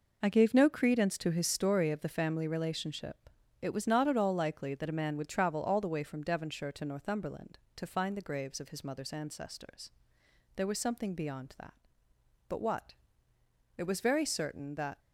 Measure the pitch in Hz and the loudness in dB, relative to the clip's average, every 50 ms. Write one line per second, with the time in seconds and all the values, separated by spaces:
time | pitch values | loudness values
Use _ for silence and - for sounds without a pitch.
0 | _ _ _ _ - 202 - 220 226 220 - 254 277 302 - - - 240 247 240 | _ _ _ _ 0 4 8 8 8 10 10 8 8 8 6 4 4 4 6 6
1 | 208 196 - - - 180 160 170 170 - - - - 190 202 196 165 156 151 151 | 4 2 0 0 0 0 2 2 0 0 0 2 2 4 4 4 4 2 2 0
2 | - 156 - - 165 160 160 160 160 156 160 160 160 160 160 - - 156 147 - | -4 -4 -2 0 0 0 0 0 -2 -2 0 0 0 -2 -2 -4 -6 -6 -8 -6
3 | - 139 - _ _ - _ _ _ _ _ _ - 180 - 214 - 226 220 240 | -10 -10 -12 _ _ -20 _ _ _ _ _ _ -6 -4 -2 -2 2 4 4 4
4 | 277 294 277 233 202 196 190 175 160 151 156 - 143 139 139 - 160 156 156 160 | 4 4 4 4 2 2 2 2 0 0 -2 -4 -6 -6 -4 -4 -4 -2 -2 -2
5 | 156 151 151 147 151 - - - 185 175 151 156 - - 190 214 202 175 160 151 | -2 -2 -2 -4 -6 -4 0 2 2 2 0 -2 0 2 0 2 2 0 -2 -2
6 | 151 - - 151 147 - 170 160 160 156 - - 147 143 - - 151 147 139 143 | -4 -4 -8 -6 -2 -2 -2 -2 -2 -6 -6 -6 -6 -8 -6 -6 -6 -6 -6 -6
7 | - - 208 214 175 143 135 139 - - - _ _ _ _ - 175 - - 185 | -4 -4 -4 -2 -4 -6 -8 -10 -14 -18 -20 _ _ _ _ -12 -10 -4 -2 -2
8 | 185 196 202 202 185 - 147 139 135 135 - - 143 - 160 143 - 143 131 135 | -2 -2 -4 -6 -6 -4 -4 -4 -4 -6 -8 -10 -10 -10 -12 -10 -10 -10 -8 -8
9 | 135 - - 151 151 151 - - - - - - - - - - - - _ _ | -10 -8 -8 -8 -8 -8 -8 -10 -10 -10 -10 -14 -16 -18 -16 -18 -18 -18 _ _
10 | _ _ _ _ _ _ _ _ _ _ _ - 190 196 208 - - 240 240 - | _ _ _ _ _ _ _ _ _ _ _ -4 -2 -2 -2 -2 -2 -4 -2 -2
11 | 226 202 180 165 160 147 135 131 127 135 - - - - - _ _ _ _ _ | -4 -4 -4 -4 -4 -4 -6 -8 -10 -14 -14 -16 -16 -16 -16 _ _ _ _ _
12 | _ _ _ _ _ _ _ _ _ _ 180 - 220 226 185 - - - - _ | _ _ _ _ _ _ _ _ _ _ -6 -4 -2 -2 -2 -4 -6 -14 -20 _
13 | _ _ _ _ _ _ _ _ _ _ _ _ _ _ _ - 170 170 196 - | _ _ _ _ _ _ _ _ _ _ _ _ _ _ _ -6 -4 -2 -2 0
14 | - 233 277 311 311 - - - 160 139 - - 143 143 147 156 147 143 - _ | 2 2 2 2 2 0 -2 -2 -4 -4 -6 -8 -10 -8 -6 -4 -4 -6 -6 _
15 | _ _ | _ _